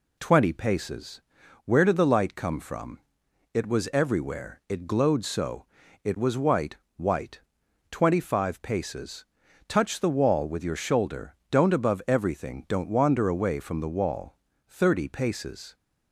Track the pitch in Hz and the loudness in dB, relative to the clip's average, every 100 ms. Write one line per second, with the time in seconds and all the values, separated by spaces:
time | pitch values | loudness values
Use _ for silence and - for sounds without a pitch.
0 | _ _ - 170 98 78 113 90 - 62 | _ _ 4 6 6 0 0 -2 -2 -10
1 | - - _ _ - - - 123 185 175 | -12 -20 _ _ -20 -16 2 4 6 4
2 | 160 117 95 - 92 76 - 57 60 57 | 4 4 2 -2 -4 -4 -6 -10 -10 -16
3 | _ _ _ _ _ 117 107 113 92 139 | _ _ _ _ _ -4 0 -2 0 -2
4 | 151 98 69 73 65 - _ 92 87 107 | 0 -2 -2 -8 -12 -18 _ -8 -2 0
5 | 143 147 95 - 69 60 _ _ - _ | 2 2 -2 -4 -4 -6 _ _ -20 _
6 | 104 98 127 120 147 110 76 - _ - | -6 -2 -2 0 0 0 -2 -10 _ -4
7 | 90 85 - - _ _ _ _ _ - | -2 -2 -4 -18 _ _ _ _ _ 2
8 | 165 175 - 107 95 - - 104 - - | 2 2 0 -2 -2 -4 -4 -4 -4 -12
9 | - - _ _ _ _ - 208 220 - | -12 -16 _ _ _ _ -2 0 0 -2
10 | 180 139 135 82 76 82 85 80 - 131 | 0 2 4 2 0 -4 -4 -6 0 0
11 | 90 69 - _ _ 131 185 170 113 98 | 0 -6 -12 _ _ 2 4 2 0 0
12 | - 127 101 76 67 64 - 95 82 110 | 0 0 0 -4 -8 -10 -4 -4 0 2
13 | 147 127 101 87 101 71 - 82 78 87 | 2 4 2 0 0 -2 -4 -4 -4 -2
14 | 92 60 - _ _ _ _ - 180 147 | -2 -4 -10 _ _ _ _ -2 0 0
15 | 71 - 127 101 67 - - _ _ _ | -4 -4 -4 -4 -12 -14 -20 _ _ _
16 | _ | _